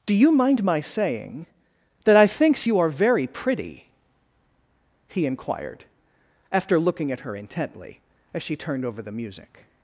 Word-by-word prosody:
"Do 210 - 0
you 265 +10 +6
mind 265 -5 +4
my 170 -5 +1
saying 170 -2 -5 0.6
that 215 -1 +8
I 210 0 +10
thinks 290 +4 +2
you 220 -4 +2
are 165 -2 +3
very 195 - +2
pretty?" 260 - -5 1.2
he 175 -6 -2
inquired, 130 -1 -7 0.7
after 190 -3 +2
looking 160 -4 -1
at 125 0 -7
her 105 - -9
intently 100 0 -10 0.3
as - - -5
she 155 - -5
turned 140 -4 -6
over 115 -2 -7
the 105 -1 -13
music. 110 -3 -12
175 Hz, 155 wpm, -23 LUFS, 130-215 Hz, 1.2 s, I